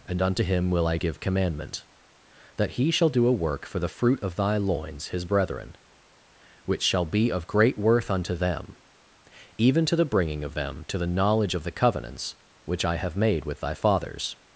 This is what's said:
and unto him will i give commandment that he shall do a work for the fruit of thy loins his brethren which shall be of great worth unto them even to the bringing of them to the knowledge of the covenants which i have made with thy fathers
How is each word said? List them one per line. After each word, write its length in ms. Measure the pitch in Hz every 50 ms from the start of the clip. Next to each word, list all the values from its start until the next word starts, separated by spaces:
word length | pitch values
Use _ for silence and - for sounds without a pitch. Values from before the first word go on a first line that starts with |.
| _
and 160 | - 92 87
unto 220 | 92 92 95 - 101
him 260 | 82 92 90 90 90
will 180 | 90 85 82
i 100 | 82 82
give 260 | 82 85 82 78 -
commandment 640 | - 95 92 95 95 90 78 73 - - - - - _ _ _ _ _ _ _ _ - - - - - -
that 140 | - 104 -
he 200 | - - 127 165
shall 180 | 160 - 175 156
do 160 | 127 127 117
a 80 | 123
work 320 | 127 98 85 78 71 69 -
for 140 | - - 92
the 80 | 85
fruit 340 | 82 - - 123 120 135 -
of 140 | - 95 85
thy 220 | - 98 101 107
loins 520 | 107 101 98 87 73 80 78 76 73 - -
his 160 | - 90 90
brethren 520 | 87 101 101 95 - - 60 52 - - - _ _ _ _ _ _ _ _ _ _ _ _ - - - - _
which 180 | - 95 -
shall 220 | - - - 92 87
be 260 | 80 95 104 113 120
of 160 | - 90 85
great 320 | - - 104 110 127 - -
worth 320 | 101 110 117 120 113 -
unto 240 | 98 92 87 - 92
them 400 | 82 90 90 82 - - - - - _ _ _ _ _ _ _ _ _ - - - - - -
even 280 | - 113 127 131 165 160
to 100 | - 170
the 100 | 160 170
bringing 380 | 139 - 98 87 80 76 76
of 140 | 73 71 71
them 280 | 78 71 71 69 71 76
to 100 | - -
the 80 | 90 87
knowledge 480 | 87 87 95 95 104 107 110 107 87
of 120 | - 85 78
the 60 | 85
covenants 640 | - - 120 123 - 67 58 58 65 - - - - _ _ _ _ _ _
which 180 | - 90 85
i 120 | - 85 85
have 180 | 80 90 90 78
made 300 | 98 107 113 92 78 69
with 160 | 76 71 -
thy 140 | - 71 73
fathers 640 | - - 107 98 90 - - - - - - - _ _ _ _